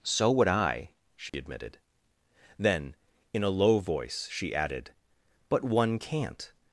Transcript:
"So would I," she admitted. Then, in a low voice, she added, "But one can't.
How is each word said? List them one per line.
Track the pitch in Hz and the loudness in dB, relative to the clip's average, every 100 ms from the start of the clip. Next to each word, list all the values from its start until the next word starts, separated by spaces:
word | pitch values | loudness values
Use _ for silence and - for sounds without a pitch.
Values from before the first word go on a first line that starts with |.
"So | - - 113 | -4 2 2
would | 131 101 | 4 4
I," | 98 85 60 - _ _ | 4 0 -2 -10 _ _
she | _ - 71 | _ -10 -10
admitted. | 65 62 58 - _ _ _ _ _ _ - - | -8 -12 -12 -16 _ _ _ _ _ _ -20 -2
Then, | 101 85 69 - _ _ _ | 0 0 -4 -14 _ _ _
in | 110 | -2
a | 101 | 0
low | 95 104 110 | 4 6 6
voice, | 92 76 60 - - | 2 -4 -4 -10 -8
she | - 82 | -8 -4
added, | 73 73 65 - _ _ _ _ _ _ | -2 -2 -6 -12 _ _ _ _ _ _
"But | 143 | -2
one | 131 113 113 113 | 2 2 2 -2
can't. | - 156 135 - - _ _ | -4 -6 -6 -10 -16 _ _